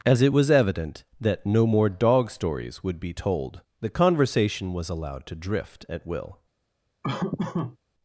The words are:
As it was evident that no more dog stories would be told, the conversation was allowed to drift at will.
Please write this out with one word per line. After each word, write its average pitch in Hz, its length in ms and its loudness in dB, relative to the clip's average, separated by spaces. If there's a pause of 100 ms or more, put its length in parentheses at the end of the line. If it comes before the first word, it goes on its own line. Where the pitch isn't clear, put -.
As 123 200 4
it 139 100 4
was 139 180 2
evident 95 540 2 (160)
that 104 260 -2
no 113 220 4
more 107 220 4
dog 117 420 2
stories 64 500 -6
would 87 200 -6
be 87 120 -8
told, 78 500 -4 (180)
the 110 100 -6
conversation 131 800 2
was 87 180 -6
allowed 76 360 -8
to 87 100 -12
drift 85 540 -8
at 80 160 -10
will. 78 340 -10 (1700)